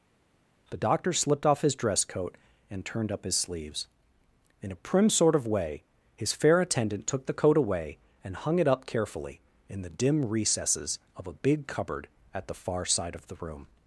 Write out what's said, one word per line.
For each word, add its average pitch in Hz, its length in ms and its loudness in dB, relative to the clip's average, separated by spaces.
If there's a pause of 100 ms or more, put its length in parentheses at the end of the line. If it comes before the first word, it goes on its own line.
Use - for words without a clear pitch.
(680)
The - 80 -8
doctor 151 360 0
slipped 143 320 2
off 147 160 4
his 143 140 2
dress 104 280 2
coat - 320 -6 (340)
and 95 140 -8
turned 110 280 -2
up 98 120 -6
his 92 140 -2
sleeves. 80 500 -6 (760)
In 98 100 -8
a 92 40 -8
prim 202 340 4
sort 160 260 6
of 123 120 0
way 85 360 -2 (320)
his - 180 -4
fair 165 260 6
attendant 110 480 -2
took 135 180 -2
the 151 80 -4
coat 151 240 4
away 90 420 -2 (240)
and 95 120 -10
hung 170 240 0
it 156 80 2
up 131 180 2
carefully 78 540 -4 (300)
in 98 120 -8
the 87 80 -10
dim 131 360 0
recesses 101 720 -2 (180)
of 92 120 -12
a 82 60 -10
big 139 340 0
cupboard 76 400 -6 (260)
at 95 140 -8
the 80 80 -6
far 90 280 -4
side 85 320 -2
of - 120 -16
the 92 80 -14
room. 76 320 -10 (180)